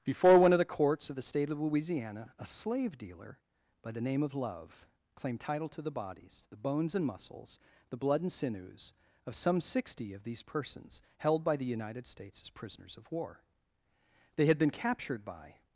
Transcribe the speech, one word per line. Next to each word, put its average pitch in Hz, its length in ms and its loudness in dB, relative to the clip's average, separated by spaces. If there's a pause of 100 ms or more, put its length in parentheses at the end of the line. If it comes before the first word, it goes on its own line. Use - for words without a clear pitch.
Before 185 360 10
one 180 120 10
of 180 60 8
the 175 80 4
courts 151 460 0
of 139 40 -8
the 131 60 -6
State 147 300 -2
of 147 80 -4
Louisiana, 147 800 -2
a 110 60 -8
slave 226 520 -4
dealer 104 400 -14 (460)
by 113 80 -8
the 113 100 -6
name 135 220 0
of 139 100 -4
Love, 101 540 -8 (260)
claimed 123 260 -6
title 151 300 -4
to - 120 -12
the 151 100 -4
bodies, 95 580 -10
the 104 80 -18
bones 147 380 -2
and 185 100 2
muscles, - 540 -8 (320)
the 131 60 -6
blood 139 240 2
and 180 100 -2
sinews, 101 600 -6 (340)
of 120 80 -10
some 175 260 2
sixty - 500 -4
of 98 120 -12
these 117 180 -8
persons, - 600 -10 (160)
held 160 240 2
by 160 120 2
the 135 100 -4
United 113 420 -6
States - 340 -14
as - 80 -18
prisoners - 480 -14
of 113 140 -16
war. 147 320 -8 (920)
They 151 100 6
had 160 100 6
been 151 140 4
captured 135 520 -4
by 80 340 -14 (180)